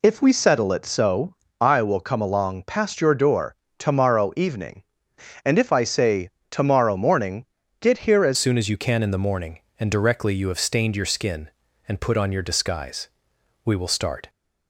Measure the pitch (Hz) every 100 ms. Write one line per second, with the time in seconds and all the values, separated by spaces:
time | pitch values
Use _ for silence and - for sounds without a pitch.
0 | 214 214 269 254 196 139 98 87 - -
1 | 107 92 175 _ _ _ 120 143 107 98
2 | - 123 101 101 95 95 - 208 208 -
3 | 156 143 143 104 65 _ _ _ - 139
4 | 127 113 98 - 185 117 69 - _ _
5 | _ _ - - 139 175 254 135 117 -
6 | 120 101 87 _ _ - 139 135 117 95
7 | 123 175 98 98 - _ _ _ 226 247
8 | - 208 160 131 131 120 104 107 - 117
9 | 104 95 98 95 82 82 _ _ 107 104
10 | 110 120 107 98 95 90 - 120 113 101
11 | 95 - 104 80 78 _ _ _ - 101
12 | - 110 98 95 87 - - 82 67 -
13 | - _ _ _ _ _ - 101 90 -
14 | 87 67 - _ _ _